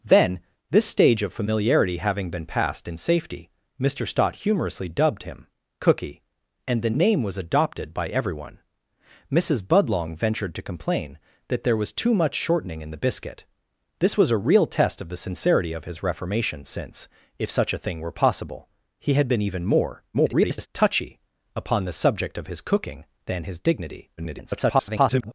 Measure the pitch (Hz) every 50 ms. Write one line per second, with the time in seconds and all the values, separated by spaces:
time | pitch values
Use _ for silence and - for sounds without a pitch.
0 | _ - 185 202 143 90 92 82 _ _ _ _ _ _ 143 - 226 - - -
1 | 180 131 117 110 104 92 - - 104 107 110 107 104 113 143 151 110 92 90 80
2 | 90 104 95 101 95 87 85 85 80 - - 120 98 73 71 - _ 87 82 80
3 | - - 170 170 - - - 80 80 _ _ _ _ _ _ - 123 139 - -
4 | 120 - - - 110 90 - - - 202 220 175 110 87 - - 95 90 82 -
5 | 151 156 110 - - 85 73 - - _ _ _ _ _ _ _ - 175 151 -
6 | - 73 - _ _ _ _ _ _ _ _ _ _ - 123 117 101 113 110 147
7 | 175 220 220 160 113 98 90 98 87 85 - 139 160 - - - 80 80 82 87
8 | 87 - 98 127 120 104 80 73 73 - - - _ _ _ _ _ _ _ _
9 | _ _ - - _ _ 135 156 - - 147 113 92 - 165 196 180 - - 87
10 | 82 85 82 80 - 110 110 - 101 90 80 - - - 90 82 - - 180 127
11 | 80 71 69 - _ _ _ _ _ _ 123 120 - 127 113 107 107 - - -
12 | - 240 233 185 165 143 - - - - 170 170 92 90 80 80 78 78 78 76
13 | - 127 - - - - - - - _ _ _ _ _ _ _ _ _ _ _
14 | 165 - - 220 180 123 117 104 98 123 185 214 165 - - - 135 92 - -
15 | 92 82 90 87 - 98 87 - - 180 170 120 87 82 80 82 80 92 85 -
16 | - 90 82 - 90 87 101 113 113 - - 73 71 - - 95 76 64 - -
17 | - _ _ _ _ _ _ _ 113 - - - 110 - - 85 - 101 85 80
18 | 78 85 - - 139 127 - - - 71 69 - - _ _ _ _ _ _ _
19 | - 147 135 143 143 120 127 104 104 101 90 90 87 98 139 160 90 67 - -
20 | _ _ - 113 160 - - 147 196 90 - - - - _ - 214 202 - -
21 | - - - _ _ _ _ _ _ _ _ - - - 120 104 95 90 87 -
22 | - 147 113 92 98 85 _ - 80 - 87 - - - 202 202 - - 69 69
23 | - _ _ _ _ - 95 90 80 90 87 82 _ 165 165 110 85 76 - -
24 | - _ _ - 82 82 73 - - - - - - 117 - 135 - - 107 107
25 | 139 123 131 131 - 107